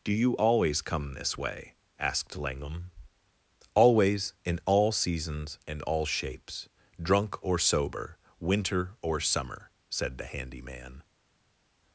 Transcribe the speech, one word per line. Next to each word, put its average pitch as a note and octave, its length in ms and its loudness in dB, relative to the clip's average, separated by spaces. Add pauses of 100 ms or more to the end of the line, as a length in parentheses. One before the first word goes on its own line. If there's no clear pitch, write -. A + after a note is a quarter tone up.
"Do - 80 0
you A#2 260 4
always G#2 440 4
come C#2+ 320 -4
this B1 240 -6
way?" B1+ 380 -8 (240)
asked - 360 -4
Langham. D2 560 -6 (840)
"Always, G#2+ 580 6 (140)
in E2 180 0
all G#2 280 4
seasons D#2 640 -4 (100)
and D#2 140 -8
all D#2 240 -2
shapes, - 640 -8 (320)
drunk G2+ 420 2
or F2+ 140 2
sober, - 600 0 (220)
winter F#2+ 600 0
or D#2 180 0
summer," C2 500 -4 (200)
said B1+ 260 -4
the - 80 -8
handy B1+ 380 -10
man. B1+ 420 -14 (920)